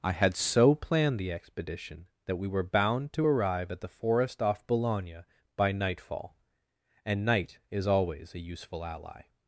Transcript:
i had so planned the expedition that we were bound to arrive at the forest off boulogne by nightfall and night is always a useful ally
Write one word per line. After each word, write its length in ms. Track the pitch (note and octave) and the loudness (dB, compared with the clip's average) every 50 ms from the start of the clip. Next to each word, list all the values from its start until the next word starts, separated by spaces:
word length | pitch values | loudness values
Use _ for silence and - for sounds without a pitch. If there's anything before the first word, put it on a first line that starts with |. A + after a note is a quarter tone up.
| - | -2
i 100 | F#2 F2+ | -2 2
had 220 | - G2 F#2+ F2 | 4 4 2 4
so 400 | - - - - A#2+ A#2 C#3 D3+ | 0 -4 2 6 8 8 8 8
planned 440 | - - - E3 D#3+ D3+ D3 B2+ G#2 | 4 0 -2 0 2 2 0 0 -2
the 120 | F#2 F#2 | -4 -4
expedition 760 | E2+ E2+ - - _ - F2 E2 E2+ - - - D#2+ E2+ F2 _ _ _ _ | -6 -6 -10 -10 _ -8 -6 -6 -8 -8 -10 -14 -14 -16 -18 _ _ _ _
that 120 | - F#2 | -4 -4
we 100 | F2+ G2 | -2 -2
were 160 | G2 F#2+ F#2+ F2+ | -2 -2 -2 -2
bound 500 | F#2 - G#2 G2+ G#2+ A#2 B2+ C#3+ C#3+ - | 2 2 2 2 2 0 -2 -4 -6 -4
to 140 | D#3+ D#3 | 0 2
arrive 460 | D#3 C#3+ B2 G#2 F#2+ F2+ F2+ F2+ F#2 | 2 2 2 0 0 -2 -2 -4 -6
at 100 | F#2+ - | -8 -10
the 60 | - | -10
forest 540 | - _ _ - A2+ A2+ A#2+ B2+ B2 - - | -14 _ _ -2 0 2 2 2 0 -2 -2
off 240 | A2+ G#2 G#2 - _ | 0 0 0 -2 _
boulogne 580 | - A#2+ A#2 A#2 A#2 A2 G2+ F#2 F2 E2 E2+ - _ _ _ _ _ _ | -2 0 0 2 0 -2 -2 -4 -8 -12 -16 -18 _ _ _ _ _ _
by 160 | - G2+ G2 | 0 2 2
nightfall 680 | G2 G2 G2 F#2+ F#2 - - - - - - - _ _ _ _ _ _ _ _ _ _ _ _ _ _ _ | 2 0 -2 -2 -2 -6 -8 -8 -8 -8 -8 -12 _ _ _ _ _ _ _ _ _ _ _ _ _ _ _
and 200 | G#2+ G#2 G2+ G#2 | -2 -2 0 2
night 340 | A#2 A#2 G2+ E2+ - - _ _ _ | 2 2 2 0 -4 -12 _ _ _
is 160 | G#2+ G2+ F#2 | -4 -2 2
always 480 | G2+ G2 G2 F#2+ F2 D#2 E2 E2 - - | 4 4 4 2 0 -4 -10 -12 -14 -12
a 40 | F2+ | -12
useful 460 | E2+ E2+ F2 - - _ - E2 E2+ | -10 -10 -12 -12 -12 _ -10 -8 -8
ally 440 | E2 D#2+ D#2+ D#2+ D#2+ - - - _ _ _ _ | -8 -10 -10 -12 -14 -16 -16 -20 _ _ _ _